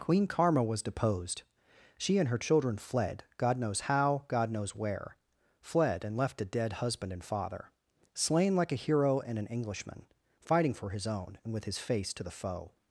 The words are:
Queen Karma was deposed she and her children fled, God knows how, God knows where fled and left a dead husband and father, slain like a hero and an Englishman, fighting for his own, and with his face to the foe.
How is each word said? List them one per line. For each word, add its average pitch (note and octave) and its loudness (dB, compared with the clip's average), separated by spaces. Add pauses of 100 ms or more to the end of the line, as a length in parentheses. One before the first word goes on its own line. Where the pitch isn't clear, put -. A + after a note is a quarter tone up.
Queen F#3+ 4
Karma E3 4
was A2 0
deposed G2 -2 (520)
she - 0
and E3 2
her A#2 0
children C3 2
fled, - -2 (120)
God B2+ 2
knows G#2+ -2
how, C#3+ 2
God A#2 0
knows G#2+ -4
where G#2+ -6 (460)
fled B2+ 0
and G#2+ -4
left C3 -2
a G#2+ 0
dead A2+ -2
husband G2+ -4
and F2+ -8
father, F#2+ -4 (460)
slain F#3 2
like F3 2
a C3+ -4
hero C#3+ 4
and A#2 -4
an G#2 -4
Englishman, A#2 -8 (320)
fighting D#3+ 4
for G#2 -6
his G2 -6
own, G2+ -4
and A#2 -4
with G#2+ -4
his G2+ -4
face - -2
to - -8
the F2+ -8
foe. F2 -8 (180)